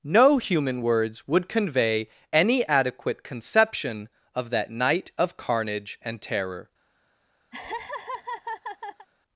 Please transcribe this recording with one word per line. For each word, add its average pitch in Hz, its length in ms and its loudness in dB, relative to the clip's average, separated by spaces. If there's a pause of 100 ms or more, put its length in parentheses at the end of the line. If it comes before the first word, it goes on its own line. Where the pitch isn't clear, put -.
No 247 360 6
human 139 420 0
words 113 480 0
would 175 220 2
convey 123 600 0 (220)
any 220 380 2
adequate 131 560 0
conception 123 840 -2 (240)
of 123 160 -6
that 110 200 -2
night 131 460 -2
of 170 220 -2
carnage 107 640 -4
and 113 180 -10
terror. 95 480 -6 (2750)